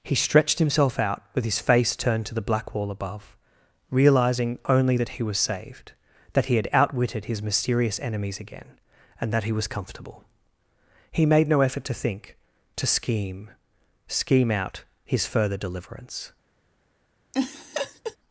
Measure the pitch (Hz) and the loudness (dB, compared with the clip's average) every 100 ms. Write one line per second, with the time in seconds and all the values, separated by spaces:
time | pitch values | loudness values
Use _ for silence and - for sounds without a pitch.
0 | - 139 - 147 151 - 156 - 139 - | -2 -2 4 4 4 0 2 2 0 0
1 | 104 - _ - 110 - - 123 120 - | -4 -4 _ -4 -4 -2 4 4 4 0
2 | 127 113 110 113 104 107 - 107 101 101 | -2 -2 -2 -6 -2 -4 -4 -6 -6 -6
3 | 95 104 - _ _ _ _ _ _ 131 | -8 -10 -16 _ _ _ _ _ _ 4
4 | 143 135 123 123 120 120 - 131 131 123 | 6 6 4 0 -2 -4 2 2 4 2
5 | 117 - 110 101 - 95 104 - - _ | -2 -4 -4 -2 -4 -4 -8 -18 -20 _
6 | _ _ _ - 123 117 - 139 143 131 | _ _ _ 0 2 0 2 2 2 0
7 | 123 110 98 107 107 - - 120 117 - | -2 -4 -6 -6 -2 -2 0 0 0 -2
8 | 131 107 101 95 98 - - - _ _ | -4 -4 -4 -6 -12 -14 -18 -20 _ _
9 | _ _ 117 113 104 107 - - 95 - | _ _ -2 -2 0 -2 -2 -6 -8 -12
10 | - - _ _ _ _ _ _ _ _ | -16 -16 _ _ _ _ _ _ _ _
11 | _ - 151 156 151 147 135 - - 120 | _ 0 4 6 6 4 2 0 -6 -4
12 | 120 101 - - _ _ _ - 131 - | -4 -4 -12 -20 _ _ _ -6 -2 -2
13 | - 110 98 95 104 - _ _ _ _ | -2 -2 -2 -8 -14 -20 _ _ _ _
14 | _ - - 131 120 104 95 - - _ | _ -8 4 4 4 0 -2 -8 -20 _
15 | - 120 - 120 104 98 95 90 - - | -4 -2 0 0 0 -2 -4 -6 -10 -16
16 | - - - _ _ _ _ _ _ _ | -14 -14 -14 _ _ _ _ _ _ _
17 | _ _ _ 262 247 - - 587 554 _ | _ _ _ -4 -4 -6 -8 -6 -6 _
18 | 440 - _ | -12 -12 _